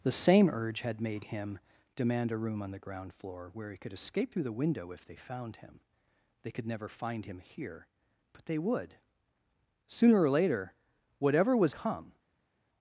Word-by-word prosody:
The 130 - +1
same 185 +6 +8
urge 115 -3 -4
had 115 -3 -5
made 105 -3 -5
him 100 -3 -8 0.4
demand 120 -2 -1
a 110 - -2
room 110 -1 -4
on 100 -1 -8
the 95 - -11
ground 95 -2 -12
floor, 90 -3 -13
where 110 -2 -10
he 95 - -14
could 115 +2 -13
escape 200 - -3
through 180 -6 -3
the 120 -5 -5
window 130 - -2
if 90 - -15
they 85 - -18
found 125 +3 -11
him. - - -22 0.6
They 115 - -9
could 120 0 -9
never 110 -2 -6
find 115 -3 -7
him 95 -2 -12
here 90 - -13 0.5
but - - -27
they 160 -2 -3
would! 225 +10 -3 0.9
Sooner 230 -4 +7
or 155 - +5
later, 140 - +1 0.4
whatever 155 - +4
was 170 - +3
come! - - -6
115 Hz, 185 wpm, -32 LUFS, 100-150 Hz, 0.9 s, same